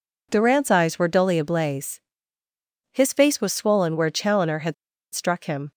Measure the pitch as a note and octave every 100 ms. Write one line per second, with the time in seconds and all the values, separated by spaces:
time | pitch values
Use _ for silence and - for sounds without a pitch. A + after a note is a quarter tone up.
0 | _ _ _ G#3 A#3 C#4 C#4 F#3 E3 -
1 | F3 F#3 F#3 E3+ D3 E3+ D#3 C3+ - -
2 | _ _ _ _ _ _ _ _ _ -
3 | C4+ - C#4+ - G3 - G#3+ G#3 E3+ D#3+
4 | D#3+ - G#3 G#3 E3 D#3 D#3+ - _ _
5 | _ - - F3 - C#3+ C#3+